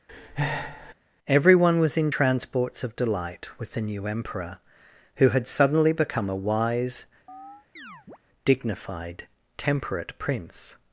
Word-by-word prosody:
Everyone 170 +4 +7
was 160 -1 +2
in 155 -1 +1
transports 130 -3 0
of 115 -3 -6
delight 95 -9 -4
with - - -10
the - - -4
new 105 -2 -6
emperor, 100 -4 -6 0.6
who 130 - +6
had 125 -2 0
suddenly 155 +3 +4
become 130 -11 -2
a 95 - -3
wise, 115 +5 -2 1.4
dignified, 95 -10 -2 0.3
temperate 145 -2 -3
prince. - - -6
125 Hz, 105 wpm, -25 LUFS, 105-145 Hz, 1.4 s, Everyone